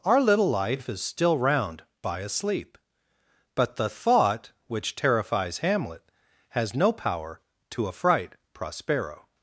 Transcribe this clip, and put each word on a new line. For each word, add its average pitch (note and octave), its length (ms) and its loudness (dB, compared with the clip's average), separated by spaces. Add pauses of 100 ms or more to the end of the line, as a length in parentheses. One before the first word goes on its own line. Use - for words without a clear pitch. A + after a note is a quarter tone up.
Our A#3 160 4
little G#3+ 300 4
life A#2 400 -2
is G2 120 -6
still E3+ 360 0
round A#2+ 460 0 (180)
by F2+ 200 -4
a G#2 80 -6
sleep, G3+ 480 -4 (760)
but B2 220 0
the A2 140 -2
thought A#2 600 2 (160)
which - 280 -4
terrifies G#2+ 640 0
Hamlet E3 440 -2 (460)
has A2+ 240 -2
no F3+ 200 2
power E2 480 -4 (300)
to G#2+ 160 -2
affright A2 480 0 (180)
Prospero. E2 760 -6 (140)